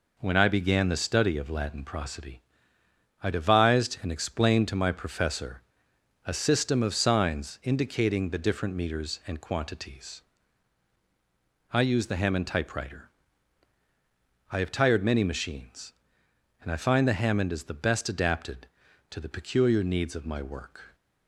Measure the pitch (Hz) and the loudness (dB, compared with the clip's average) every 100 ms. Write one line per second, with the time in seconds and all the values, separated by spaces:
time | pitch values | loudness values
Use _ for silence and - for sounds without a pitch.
0 | _ _ 101 90 101 101 90 95 95 80 | _ _ 2 4 4 4 2 2 2 0
1 | - 113 104 76 73 78 73 73 69 80 | 0 2 2 0 -4 -4 -4 -6 -8 -8
2 | 71 - 71 65 _ _ _ _ _ _ | -8 -12 -14 -18 _ _ _ _ _ _
3 | _ _ 98 87 80 110 113 123 120 - | _ _ -4 -2 4 6 8 6 2 -6
4 | 87 82 - - 113 113 104 95 92 85 | -6 -6 -6 2 4 4 2 0 0 -2
5 | - - 82 - 67 62 _ _ _ _ | -8 -2 -2 -2 -10 -12 _ _ _ _
6 | _ _ - - - 147 - 131 110 - | _ _ -8 -2 2 2 2 0 0 0
7 | 120 113 90 76 73 - 127 135 127 - | 2 4 2 0 -8 -8 -4 -2 -2 0
8 | 110 98 95 87 104 98 104 90 85 78 | 0 0 -2 -2 -2 -2 -4 -4 -4 -4
9 | 78 - - 78 - 85 76 78 - 69 | -6 -10 -10 -10 -4 -6 -4 -10 -14 -16
10 | - - _ _ _ _ _ _ _ _ | -18 -20 _ _ _ _ _ _ _ _
11 | _ _ _ _ _ _ _ 117 127 123 | _ _ _ _ _ _ _ 0 2 2
12 | 107 90 98 95 87 90 78 76 71 - | 0 0 2 0 0 -2 -2 -8 -10 -14
13 | - _ _ _ _ _ _ _ _ _ | -20 _ _ _ _ _ _ _ _ _
14 | _ _ _ _ _ 95 90 - 135 110 | _ _ _ _ _ -4 -4 2 4 4
15 | 104 120 95 76 - 71 64 - - _ | 4 2 2 -2 -6 -10 -14 -18 -18 _
16 | _ _ _ _ _ _ - 82 - 131 | _ _ _ _ _ _ -6 -2 2 4
17 | 131 98 113 104 92 82 - 76 113 113 | 4 2 0 0 0 -4 -8 -4 0 0
18 | - 92 87 82 - 65 - _ _ _ | -2 0 0 0 -6 -14 -16 _ _ _
19 | _ - - - - 131 123 110 90 90 | _ -12 -10 -12 -2 2 4 4 2 0
20 | 82 82 78 73 69 69 - - - _ | -2 -6 -6 -6 -8 -12 -14 -20 -20 _
21 | _ _ | _ _